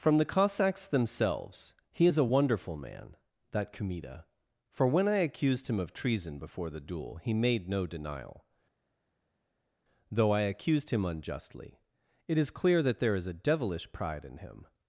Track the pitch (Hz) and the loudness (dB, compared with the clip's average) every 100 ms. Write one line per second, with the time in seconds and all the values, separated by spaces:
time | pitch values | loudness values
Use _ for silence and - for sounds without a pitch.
0 | 160 151 143 190 202 - 196 185 - 135 | 6 4 4 2 2 2 0 0 0 2
1 | 117 - 104 73 50 - - _ _ - | 2 2 0 0 -6 -10 -12 _ _ 4
2 | 170 151 120 135 143 107 - 78 64 50 | 4 6 4 4 4 0 -2 -8 -8 -12
3 | - - _ _ _ 104 101 - 101 87 | -16 -20 _ _ _ -4 -4 -4 -4 -4
4 | 67 73 - _ _ _ _ - 131 156 | -8 -14 -18 _ _ _ _ 0 2 4
5 | 202 208 160 - 135 127 - 107 85 - | 2 2 0 0 0 0 -2 -2 -2 -4
6 | 123 110 82 73 76 - 85 76 76 87 | -2 -2 -2 -10 -10 -6 -6 -6 -6 -8
7 | 62 80 110 110 120 117 90 98 90 82 | -6 -6 -2 2 2 0 0 -2 0 -4
8 | 76 69 57 - _ _ _ _ _ _ | -6 -8 -10 -18 _ _ _ _ _ _
9 | _ _ _ _ _ _ _ _ _ _ | _ _ _ _ _ _ _ _ _ _
10 | _ 107 107 104 104 98 - 151 - 117 | _ 2 4 4 2 -2 0 0 2 0
11 | 90 82 78 69 - 64 - _ _ _ | 0 -4 -6 -8 -10 -16 -18 _ _ _
12 | _ _ - 156 147 - 180 175 139 113 | _ _ -2 0 0 0 2 4 2 2
13 | 120 98 90 87 143 160 113 85 - - | 0 0 -2 -2 0 0 0 -4 -8 -8
14 | 85 78 69 64 92 52 - _ | -6 -6 -12 -16 -16 -18 -20 _